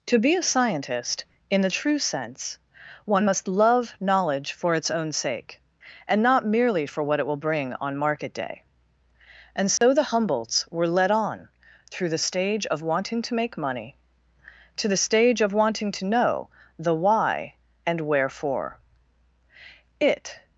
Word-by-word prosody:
To 240 - +5
be 265 +8 +4
a 365 - +1
scientist 145 - 0 0.3
in 195 0 +4
the 190 - +2
true 295 +10 0
sense, 285 - -4 0.5
one 205 -1 +3
must 195 0 +1
love 230 +5 +3
knowledge 185 -8 0
for 170 -2 0
its 160 - 0
own 160 -1 -2
sake, 135 - -4 0.5
and 205 +3 +3
not 255 -1 +5
merely 225 -7 +2
for 155 +2 -5
what 150 0 0
it - - -1
will 150 0 -4
bring 150 -5 -2
on 140 0 -5
market 150 +1 -2
day, - - -9 0.9
and 195 +1 +1
so 240 +6 +6
the 305 0 +3
Humboldts 205 - 0
were 170 +1 0
led 185 +3 +3
on 215 -1 -1 0.4
through 175 -3 -4
the 160 - -1
stage 200 +5 0
of 155 - -3
wanting 190 +9 -2
to 240 - -4
make 230 -1 -2
money, 130 - -6 0.8
to - - -1
the 195 -2 +1
stage 225 +4 +4
of 205 -2 +2
wanting 215 -1 +1
to 190 - -6
know 230 +3 +1 0.3
the 165 0 +1
why 205 +7 +1 0.3
and 170 0 0
wherefore. 145 -4 -2 1.2
It - - 0
190 Hz, 155 wpm, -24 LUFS, 155-225 Hz, 1.2 s, so